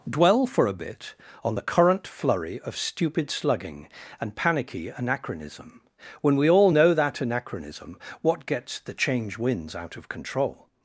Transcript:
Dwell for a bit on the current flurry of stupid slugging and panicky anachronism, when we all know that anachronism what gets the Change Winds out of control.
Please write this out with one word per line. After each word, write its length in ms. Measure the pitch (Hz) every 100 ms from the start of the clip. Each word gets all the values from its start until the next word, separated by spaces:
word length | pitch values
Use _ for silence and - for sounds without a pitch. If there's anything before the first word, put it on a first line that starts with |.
| -
Dwell 380 | 139 170 233 254
for 180 | -
a 80 | 113
bit 400 | 90 85 - - - - -
on 120 | 113
the 80 | 110
current 440 | - - 175 190 -
flurry 540 | - 143 98 82 113
of 160 | - -
stupid 560 | - - 160 160 147
slugging 560 | - 147 110 92 71 73 - - -
and 160 | 107 -
panicky 540 | 170 160 127 90 85
anachronism, 920 | - 123 135 - 85 73 - - - _ _ - -
when 140 | 147 139
we 120 | 151
all 220 | 185 202
know 240 | 151 165
that 300 | 156 143 -
anachronism 760 | 123 120 - 95 73 - - - - -
what 240 | 160 165
gets 340 | - 131 - -
the 140 | -
Change 460 | - - 123 110 92
Winds 360 | 123 104 78
out 220 | 87 85 -
of 140 | -
control. 580 | 80 - 131 135 - _ _